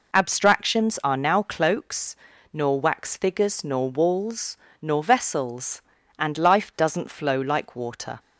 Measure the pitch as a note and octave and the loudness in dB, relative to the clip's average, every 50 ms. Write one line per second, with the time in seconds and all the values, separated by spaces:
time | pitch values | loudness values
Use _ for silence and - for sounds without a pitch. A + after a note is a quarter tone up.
0 | _ _ - F#3+ F#3+ - - - - G3+ G3+ - - - - A3+ A3 A3 - - | _ _ 2 2 2 2 -2 4 6 6 6 6 0 -2 0 2 2 2 0 -2
1 | - C#3 C3+ C3 C#3 D3+ F3 G#3 G3+ - - - D#3+ D#3+ G3 A#3+ - _ - - | -2 0 0 0 2 2 2 2 0 -2 -2 0 0 0 0 0 -4 _ -10 -10
2 | - - - _ - - _ _ _ _ - D3+ D3 C#3+ C#3 C#3 C3 D#3+ - - | -10 -10 -14 _ -20 -20 _ _ _ _ -4 -2 0 0 0 2 2 0 0 0
3 | - - - - - F#3+ F3+ - G#3 G3+ - - - D3 C3+ C3 C3 C3 B2+ C#3+ | -8 -14 -6 -2 -2 -2 0 0 -2 -2 -2 -6 -6 -4 -2 -2 -2 -2 0 2
4 | E3 F3 F3+ F#3+ G3+ A3+ A3+ - - - - _ _ - _ _ - D#3 D3+ D3 | 2 2 2 -2 -4 -6 -8 -8 -10 -12 -12 _ _ -20 _ _ -4 -2 -2 -2
5 | D3+ G#3+ B3 B3+ - - - D3+ C3 A#2+ A#2+ B2 - - - - _ _ _ _ | 2 2 2 2 2 -4 -4 -4 -4 -4 -8 -10 -10 -12 -12 -14 _ _ _ _
6 | _ _ _ - D#3 D3+ D3 D#3 E3 F3 F#3 G#3 G#3 - _ - D#3+ D#3 - F3 | _ _ _ -4 -4 -4 -2 4 6 6 6 6 2 -4 _ 0 0 0 0 -4
7 | - - - - D3+ C#3+ C3 C3+ C3+ C3+ D3 D3 - - - A#2+ B2 A#2+ A#2 - | -6 -8 -10 -4 -2 0 0 0 0 0 -2 -2 -2 -6 -10 -8 -8 -8 -8 -10
8 | - - A#2+ B2 _ _ _ | -12 -12 -12 -12 _ _ _